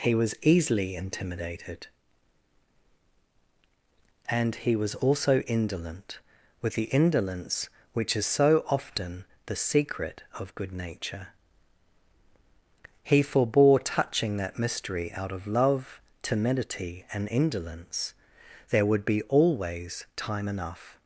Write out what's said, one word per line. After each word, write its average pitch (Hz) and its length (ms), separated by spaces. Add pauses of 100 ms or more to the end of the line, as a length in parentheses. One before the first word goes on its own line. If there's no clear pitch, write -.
He 120 140
was 113 260
easily 117 540
intimidated. 87 880 (2500)
And 117 280
he 120 200
was 104 200
also 135 460
indolent, 98 800 (380)
with 117 140
the 110 160
indolence 110 800 (220)
which 113 240
is 107 100
so 156 440
often 90 560 (220)
the 101 100
secret - 680 (160)
of - 160
good 95 160
nature. 90 560 (1800)
He 143 180
forbore 135 600
touching - 540
that 98 200
mystery 92 600
out 95 160
of 95 140
love, 131 520 (240)
timidity, 107 880
and 104 160
indolence. 95 840 (560)
There 104 160
would 104 220
be 107 160
always 95 840 (100)
time 104 320
enough. 90 460 (120)